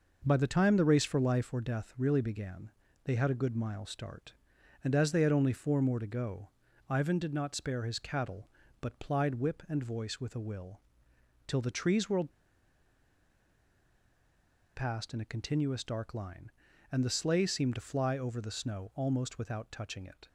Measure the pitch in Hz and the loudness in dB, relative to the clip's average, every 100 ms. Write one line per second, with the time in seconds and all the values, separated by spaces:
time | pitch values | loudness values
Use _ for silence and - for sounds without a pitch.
0 | _ _ 135 139 139 175 196 208 156 151 | _ _ 2 2 4 4 6 6 6 6
1 | - 143 127 123 - 127 117 113 - 127 | 4 2 4 2 0 -4 -2 -4 -6 -2
2 | 131 147 117 104 98 87 107 _ _ _ | 2 2 0 -4 -8 -10 -16 _ _ _
3 | - 120 139 123 131 113 110 101 101 - | -2 0 2 2 0 0 -2 -4 -10 -10
4 | 101 - - _ _ _ _ - 139 139 | -10 -12 -18 _ _ _ _ -6 2 4
5 | 151 165 151 147 135 117 151 143 131 120 | 4 4 6 6 4 2 0 4 4 2
6 | 110 120 117 92 101 _ _ _ - 135 | -2 -4 -4 -6 -12 _ _ _ -2 0
7 | 147 180 165 147 143 - - 127 117 113 | 2 0 0 -2 -4 -6 -4 -2 -2 -4
8 | - 147 117 95 - _ - _ 123 - | -4 -4 -4 -6 -14 _ -20 _ -8 -8
9 | - 143 143 123 143 160 - 147 120 113 | -2 0 2 0 -2 -2 -4 -4 -2 -4
10 | 110 - 123 123 107 101 92 101 _ _ | -4 -6 -6 -4 -6 -8 -10 -16 _ _
11 | _ _ _ _ - 135 120 - 175 214 | _ _ _ _ -2 -2 0 0 2 2
12 | 202 190 156 _ _ _ _ _ _ _ | 2 0 -2 _ _ _ _ _ _ _
13 | _ _ _ _ _ _ _ _ _ _ | _ _ _ _ _ _ _ _ _ _
14 | _ _ _ _ _ _ _ - 127 113 | _ _ _ _ _ _ _ -6 -4 -4
15 | - 117 110 113 - 151 143 131 - 113 | -4 -6 -4 -6 0 0 0 -2 -4 -6
16 | 110 117 95 87 110 _ _ _ _ 131 | -4 -8 -8 -12 -18 _ _ _ _ 0
17 | 123 - 160 170 190 - 131 113 - 139 | 2 0 2 2 2 2 0 0 -4 0
18 | 131 135 127 117 107 - 127 101 95 - | 0 0 -4 -4 -6 -6 -6 -6 -8 -4
19 | 135 127 127 - 113 107 - - 104 98 | 0 0 0 -4 -6 -6 -8 -10 -8 -8
20 | 90 - - | -12 -16 -20